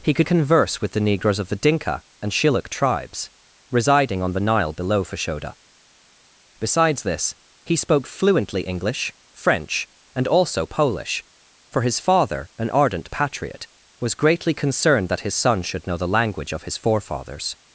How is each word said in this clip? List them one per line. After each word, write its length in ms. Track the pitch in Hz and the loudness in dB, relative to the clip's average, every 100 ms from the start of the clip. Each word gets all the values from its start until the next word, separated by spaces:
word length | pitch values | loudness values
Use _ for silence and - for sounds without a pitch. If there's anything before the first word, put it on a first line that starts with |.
He 100 | - | 0
could 140 | 143 | 2
converse 580 | 165 175 139 160 110 - | 2 2 4 4 4 -2
with 120 | 101 | -2
the 80 | 107 | 0
negroes 400 | 104 101 107 101 | 2 2 2 0
of 80 | 92 | -2
the 80 | 98 | 0
Dinka 460 | 147 156 - 69 _ _ | 2 2 -2 -6 _ _
and 80 | 104 | -6
Shilluk 380 | - 156 113 - | 0 2 2 -2
tribes, 640 | - 135 90 64 - - _ _ _ _ | -2 0 0 -4 -12 -12 _ _ _ _
residing 500 | 120 117 143 135 95 | 0 4 4 2 0
on 100 | 92 | 0
the 80 | 92 | 0
Nile 320 | 101 110 78 | 2 2 0
below 300 | 78 92 104 | -2 0 0
Fashoda. 520 | 92 - - 76 - - _ _ _ _ _ _ _ _ _ _ | 0 -6 -6 -6 -8 -14 _ _ _ _ _ _ _ _ _ _
Besides 420 | - 165 160 139 | -2 2 2 0
this, 320 | 98 80 - - _ _ | -2 -2 -4 -8 _ _
he 120 | - 170 | -4 -2
spoke 300 | - 147 127 | 2 0 0
fluently 560 | - 196 175 101 98 | 0 2 2 0 -4
English, 500 | - 90 95 131 - _ _ | -4 -2 -4 -4 -8 _ _
French, 560 | - - 107 78 - - _ _ | -2 0 0 -2 -6 -6 _ _
and 140 | 131 127 | -4 2
also 380 | 170 180 - 82 | 4 2 -2 -4
Polish, 580 | - 147 85 - - - _ _ _ _ | 0 0 0 -6 -8 -8 _ _ _ _
for 100 | 135 | -2
his 160 | 120 - | 0 0
father, 500 | - 185 135 71 69 - | 2 2 2 -2 -8 -6
an 100 | 113 | 0
ardent 400 | 135 139 90 - | 2 2 0 -8
patriot, 560 | - 147 - - - - _ _ _ | -4 -4 -4 -10 -10 -16 _ _ _
was 160 | 120 | -6
greatly 400 | - 151 170 170 | 2 2 2 0
concerned 540 | 151 143 - 165 127 90 | 0 -2 2 2 4 2
that 180 | 101 104 | -2 -2
his 80 | |
son 280 | - 131 104 | 0 0 0
should 260 | 87 90 95 | -2 -6 -4
know 100 | 87 | -2
the 100 | 90 | 0
language 440 | 107 113 92 71 | 0 0 -4 -8
of 100 | 78 | -8
his 140 | - - | -8 -4
forefathers. 800 | 113 107 - 67 65 71 - - _ | 0 0 -2 -10 -8 -10 -10 -10 _